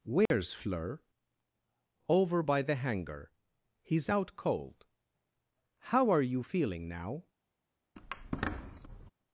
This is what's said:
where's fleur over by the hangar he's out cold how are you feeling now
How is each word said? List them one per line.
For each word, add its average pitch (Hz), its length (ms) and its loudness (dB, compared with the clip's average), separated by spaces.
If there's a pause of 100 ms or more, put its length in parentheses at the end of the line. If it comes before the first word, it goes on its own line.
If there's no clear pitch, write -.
where's 123 480 4
fleur 95 520 -4 (1040)
over 175 320 4
by 143 220 2
the 143 140 0
hangar 90 560 -4 (500)
he's 160 260 0
out 202 280 0
cold 78 500 -4 (1040)
how 254 220 4
are 156 100 6
you 127 220 0
feeling 92 480 -2
now 87 340 -6 (2000)